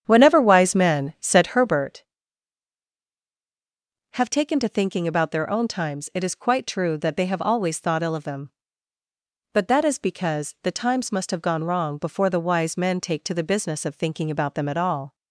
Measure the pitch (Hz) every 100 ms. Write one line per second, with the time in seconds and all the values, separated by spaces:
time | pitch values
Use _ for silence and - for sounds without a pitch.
0 | - 226 294 311 226 185 185 190 180 147
1 | 139 - - 185 170 247 247 151 139 -
2 | _ _ _ _ _ _ _ _ _ _
3 | _ _ _ _ _ _ _ _ _ _
4 | _ - 247 285 302 294 226 - 196 190
5 | 170 165 160 160 156 214 233 - 160 143
6 | - 185 180 - - 262 - - 175 156
7 | 160 156 180 185 - 233 175 165 180 160
8 | 165 160 147 139 139 _ _ _ _ _
9 | _ _ _ _ _ 208 185 262 311 262
10 | 190 - 180 151 147 - 180 - 240 262
11 | - 190 - 175 175 160 165 180 156 147
12 | 165 - 190 175 170 170 165 - 180 180
13 | - 156 - 170 160 202 175 151 156 -
14 | 160 - 156 151 143 156 143 151 180 147
15 | 135 _ _